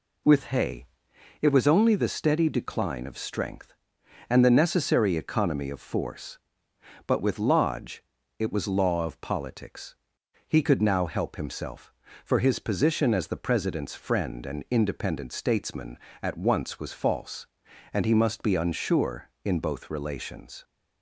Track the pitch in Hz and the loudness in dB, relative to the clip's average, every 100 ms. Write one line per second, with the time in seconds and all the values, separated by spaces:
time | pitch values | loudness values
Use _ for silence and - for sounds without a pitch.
0 | _ _ 151 143 - 131 76 62 - _ | _ _ 4 4 4 -2 -2 -4 -14 _
1 | _ _ - _ 151 135 139 170 226 202 | _ _ -20 _ 4 4 6 4 4 2
2 | 117 - 156 156 160 123 - - 95 64 | 0 0 0 2 2 0 -4 -4 -4 -4
3 | 65 - - - 58 52 - _ _ _ | -8 -10 -8 -6 -6 -8 -18 _ _ _
4 | _ - - 127 123 123 170 139 - 143 | _ -20 2 6 8 6 4 0 2 2
5 | 104 80 - 120 98 73 69 69 - 104 | 2 0 -2 0 0 0 -4 -8 -4 -4
6 | 65 - - - _ _ _ _ - - | -4 -8 -16 -18 _ _ _ _ -20 -20
7 | - - 101 95 113 160 90 58 - - | -4 -2 -2 0 0 2 2 -2 -10 -18
8 | _ _ _ _ 110 104 101 98 92 85 | _ _ _ _ -2 -2 -2 0 2 0
9 | 82 - - 90 67 - 60 - - _ | -4 -8 -6 -4 -4 -10 -16 -14 -18 _
10 | _ _ _ _ _ 156 147 117 107 95 | _ _ _ _ _ 0 4 2 4 2
11 | 90 107 85 - 73 - 69 60 - _ | 0 -2 -4 -6 -8 -6 -10 -10 -18 _
12 | - - - 120 127 120 - 92 147 - | -20 -20 0 2 2 0 -2 0 0 2
13 | 135 101 - 87 - 120 87 78 71 - | 2 2 -2 -8 -2 0 0 -4 -8 -12
14 | - 113 73 60 67 73 - 120 101 - | -4 -2 -2 -6 -6 -8 0 2 2 0
15 | 98 73 67 - - 113 - 67 58 60 | -4 -4 -6 -6 -2 -2 -2 -10 -10 -14
16 | - - 92 82 98 101 67 - 76 - | -20 -8 -8 -2 0 0 -2 -8 -10 -2
17 | 123 69 - - - _ _ - - 104 | -2 -2 -6 -16 -16 _ _ -20 -6 -2
18 | 101 110 110 - 107 90 87 82 - 165 | 2 2 2 0 -2 0 0 -2 0 0
19 | 78 60 - _ 101 87 80 71 - 78 | 0 -6 -14 _ -2 -2 -2 -4 -6 -6
20 | 73 71 - 55 - - - _ _ _ | -4 -6 -10 -14 -16 -20 -20 _ _ _